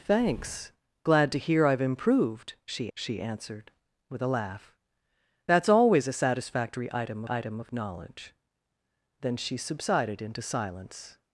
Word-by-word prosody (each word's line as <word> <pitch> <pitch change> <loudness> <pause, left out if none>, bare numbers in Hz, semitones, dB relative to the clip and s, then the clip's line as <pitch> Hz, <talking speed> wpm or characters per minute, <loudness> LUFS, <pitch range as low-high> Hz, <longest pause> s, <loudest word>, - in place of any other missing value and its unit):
"Thanks. 220 +3 0 0.3
Glad 150 -3 +6
to 145 - -1
hear 160 +2 +4
I've 135 -1 +3
improved," 130 - +1
she - - -6
she - - -6
answered, 110 -1 -9 0.4
with 125 -1 -10
a 125 - 0
laugh. 105 -5 -5 0.7
"That's 175 +4 +5
always 210 - +7
a 135 - -2
satisfactory 125 -1 -2
item 115 -2 -5
item 115 -2 -4
of 115 - -13
knowledge." 100 -8 -9 0.9
Then 125 -3 -2
she 130 +1 -4
subsided 115 -7 -1
into 110 +2 -8
silence. 100 -6 -7
125 Hz, 130 wpm, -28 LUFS, 110-145 Hz, 0.9 s, always